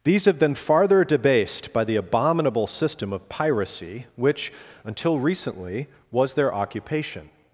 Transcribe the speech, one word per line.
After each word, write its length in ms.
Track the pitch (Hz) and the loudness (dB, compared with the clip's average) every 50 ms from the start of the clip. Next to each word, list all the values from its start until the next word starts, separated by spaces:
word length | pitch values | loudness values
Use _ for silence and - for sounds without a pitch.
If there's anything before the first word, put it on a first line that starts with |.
| _ | _
These 220 | 151 190 208 190 | 2 2 4 4
have 140 | 208 175 139 | 2 4 4
been 160 | 156 147 139 | 2 2 2
farther 480 | - - - 151 160 196 190 196 190 | -2 0 2 4 4 6 6 6 4
debased 720 | 175 - 156 131 110 143 131 117 98 - - - - - - | 6 4 2 4 4 4 4 4 4 2 -4 -12 -12 -4 -2
by 100 | 117 113 | -2 0
the 140 | 110 110 | 2 0
abominable 680 | 107 95 87 - 113 127 156 165 165 151 135 110 117 104 | -2 0 0 0 2 2 2 2 2 0 0 0 0 -4
system 440 | 98 - - 127 - - - 107 98 | -4 -4 -4 -4 -4 -4 -6 -8 -6
of 160 | 98 92 - | -6 -8 -10
piracy, 760 | _ - - 156 156 135 107 98 - - - 87 85 98 120 123 - _ | _ -6 -4 -2 0 0 0 -2 -4 -6 -12 -12 -12 -14 -14 -16 -16 _
which, 380 | - 123 143 151 - - - - - - - - - - | -2 0 0 0 -2 -8 -12 -12 -18 -20 -20 -20 -14 -12
until 360 | 110 107 - - 170 165 139 | -12 -10 -4 -2 -2 -2 0
recently, 680 | 123 156 185 185 - 143 - 92 90 90 92 120 147 - _ _ _ _ | 0 -2 -2 -2 -6 -10 -10 -10 -10 -8 -8 -8 -8 -10 _ _ _ _
was 240 | 117 123 135 135 - | 0 0 0 2 2
their 180 | 151 139 131 - | 0 0 0 0
occupation. 760 | 101 101 - - 107 - - 156 156 147 - - 90 76 76 _ _ _ _ | -2 -4 -4 -6 -12 -8 -6 -6 -6 -6 -8 -12 -14 -16 -18 _ _ _ _